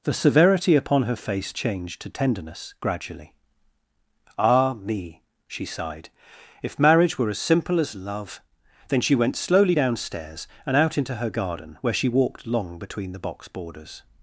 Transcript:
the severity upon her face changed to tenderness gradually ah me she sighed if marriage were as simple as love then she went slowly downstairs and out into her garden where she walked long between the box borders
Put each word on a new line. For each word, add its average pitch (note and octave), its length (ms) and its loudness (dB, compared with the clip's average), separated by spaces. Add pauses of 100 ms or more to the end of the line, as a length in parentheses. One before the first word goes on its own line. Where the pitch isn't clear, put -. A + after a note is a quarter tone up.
the D3+ 100 0
severity E3+ 600 4
upon C#3 280 2
her A#2 120 -2
face G2 380 -6
changed F#2 480 -6
to - 80 -12
tenderness G2 720 -4
gradually E2+ 520 -6 (1040)
ah B2+ 360 4
me G2 480 -6 (260)
she - 180 -8
sighed D#2+ 440 -8 (540)
if - 160 -8
marriage D#3+ 400 6
were A2+ 100 2
as G2+ 80 -4
simple E3+ 420 2
as C#3+ 140 -2
love G2+ 480 -8 (460)
then C3 140 2
she C#3+ 140 4
went A#2+ 220 2
slowly F#3 380 4
downstairs A2+ 720 -2 (180)
and C3+ 120 0
out D#3 200 2
into C3 200 -2
her A#2 120 -4
garden F2 520 -6
where A#2 120 0
she B2+ 160 0
walked B2 380 0
long F#2+ 320 -4
between F#2+ 340 -8
the F#2+ 60 -12
box - 300 -10
borders D#2+ 540 -12 (200)